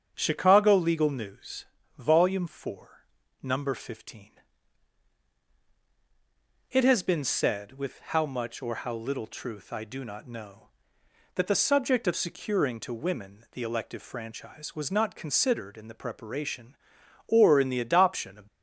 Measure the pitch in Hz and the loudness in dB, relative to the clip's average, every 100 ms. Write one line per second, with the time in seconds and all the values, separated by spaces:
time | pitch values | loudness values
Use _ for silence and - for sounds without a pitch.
0 | _ - - 156 185 202 208 196 165 160 | _ -6 -4 2 6 8 8 4 4 2
1 | 151 135 101 101 - - - _ _ - | 0 0 -8 -10 -16 -16 -16 _ _ -6
2 | 120 160 180 190 175 - - 95 - - | 4 4 4 0 -4 -6 -8 -8 -16 -20
3 | _ _ _ _ 135 135 139 127 - 110 | _ _ _ _ -4 -2 -2 -6 -8 -12
4 | - 110 104 _ _ _ _ _ _ _ | -14 -20 -20 _ _ _ _ _ _ _
5 | _ _ _ _ _ _ _ _ _ _ | _ _ _ _ _ _ _ _ _ _
6 | _ _ _ _ _ _ _ 254 254 233 | _ _ _ _ _ _ _ 2 4 2
7 | 180 165 135 - 135 101 104 135 139 - | 2 -2 -2 0 0 0 -8 -8 -8 -8
8 | - 165 151 127 117 - 120 113 127 117 | -4 -2 -2 -4 -6 -6 -6 -4 -6 -6
9 | 113 139 110 - 127 104 - 113 110 131 | -4 -6 -6 -10 -10 -10 -10 -10 -8 -10
10 | 120 104 139 117 104 101 _ _ _ _ | -10 -12 -10 -12 -12 -18 _ _ _ _
11 | _ _ _ - 180 196 - 285 247 247 | _ _ _ -4 0 0 2 2 2 0
12 | 185 - 170 - - 202 139 117 - 117 | 0 -2 -8 -8 -2 0 0 -2 -8 -6
13 | 156 147 98 101 _ - 113 117 - 110 | -4 -4 -8 -18 _ -6 -2 -2 -4 -12
14 | - 127 113 - 110 - 156 156 143 196 | -10 -10 -10 -12 -16 -14 -12 -8 -4 -2
15 | 214 - 151 - 269 185 98 107 110 - | -2 -6 -6 -2 0 -2 -4 -14 -16 -8
16 | 123 - 110 131 147 - 117 _ _ _ | -8 -8 -8 -6 -6 -8 -14 _ _ _
17 | _ - - 226 196 143 135 127 120 175 | _ -20 0 6 8 8 6 0 2 4
18 | 185 - 101 101 101 _ | 4 0 -10 -14 -20 _